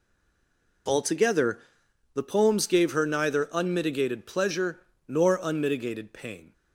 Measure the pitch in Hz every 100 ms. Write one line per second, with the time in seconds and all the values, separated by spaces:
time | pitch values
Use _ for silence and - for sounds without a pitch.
0 | _ _ _ _ _ _ _ _ - 143
1 | 139 165 226 180 120 110 _ _ _ _
2 | _ 143 139 202 214 208 - 175 170 139
3 | 151 151 151 143 151 165 180 175 160 135
4 | 131 117 - 180 196 165 185 165 _ _
5 | - 139 180 185 170 156 143 139 117 110
6 | 107 - 120 92 80 _ _